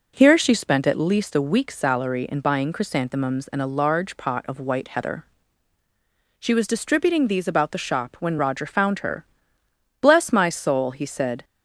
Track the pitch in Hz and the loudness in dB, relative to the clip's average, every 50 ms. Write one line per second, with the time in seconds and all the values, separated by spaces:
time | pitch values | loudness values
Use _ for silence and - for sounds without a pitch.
0 | _ _ _ - 262 277 320 330 - - 233 - - - 143 135 139 147 - - | _ _ _ 6 8 8 8 6 4 2 0 0 2 0 0 2 2 0 0 2
1 | 156 170 202 208 208 - - 147 143 139 175 247 277 - - - - 139 127 123 | 0 0 0 0 -2 0 -2 -2 0 2 0 -2 -2 -4 -8 -4 -2 0 0 0
2 | 131 127 127 127 127 - - 143 135 147 143 135 135 151 170 - 208 - - 147 | -2 -2 -4 -4 -4 -4 -6 -2 0 0 0 0 -2 -4 -4 -6 -6 -4 -2 -4
3 | 127 127 - 139 135 131 131 131 135 - - 139 135 135 135 143 143 151 160 170 | -4 -2 -4 -4 -2 -2 -4 -4 -6 -6 -6 -6 -4 -4 -2 0 0 0 0 0
4 | 190 - - - - 139 123 123 - - 131 139 135 131 127 131 - - - 120 | -4 -6 -12 -8 -6 -4 -4 -4 -6 -8 -10 -8 -4 -4 -4 -4 -4 -6 -8 -6
5 | - - - 165 - _ _ _ _ _ _ _ _ _ _ _ _ _ _ _ | -6 -4 -8 -8 -12 _ _ _ _ _ _ _ _ _ _ _ _ _ _ _
6 | _ _ _ _ _ _ _ _ - - 233 226 214 - 233 214 - - 285 311 | _ _ _ _ _ _ _ _ -2 0 0 0 2 0 -4 -4 0 0 0 2
7 | 311 359 339 320 277 208 202 185 175 190 165 165 151 - - 180 - - 156 131 | 2 2 2 2 2 2 0 -2 -2 0 0 0 0 0 -4 -8 -4 -4 -4 -4
8 | 120 123 - - 170 170 165 147 143 135 135 - 151 - - 202 196 202 202 - | -4 -6 -10 -6 -4 -4 -2 0 -2 -2 -2 -4 -8 -4 0 0 0 0 0 -4
9 | - - 76 - - _ _ _ _ _ _ _ _ _ _ _ _ _ _ _ | -6 -8 -8 -8 -12 _ _ _ _ _ _ _ _ _ _ _ _ _ _ _
10 | - 277 311 339 - - - 208 180 170 - - - 156 139 131 131 127 127 139 | 6 8 8 6 4 2 2 2 2 2 -2 -2 -2 0 0 0 0 -4 -4 -8
11 | 147 139 - - 139 123 120 131 - _ _ _ | -10 -10 -4 -4 -4 -4 -4 -8 -10 _ _ _